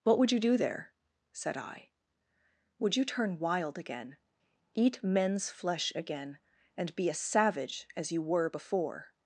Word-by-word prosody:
"What 225 0 +7
would 255 0 +6
you 245 - +4
do 235 +2 +5
there?" - - -2 0.4
said - - -4
I. - - -10 0.9
"Would 215 0 +3
you 265 - +4
turn 235 -9 -1
wild 170 -2 -1
again, 130 -4 -9 0.6
eat 240 +1 +3
men's 190 0 +2
flesh 175 -4 -1
again, 145 -3 -7 0.4
and 170 -2 -4
be 185 -2 +1
a 165 - 0
savage 215 +6 +1
as 170 0 -4
you 165 -1 0
were 165 0 +2
before?" 160 +1 -4
180 Hz, 155 wpm, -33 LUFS, 160-215 Hz, 0.9 s, What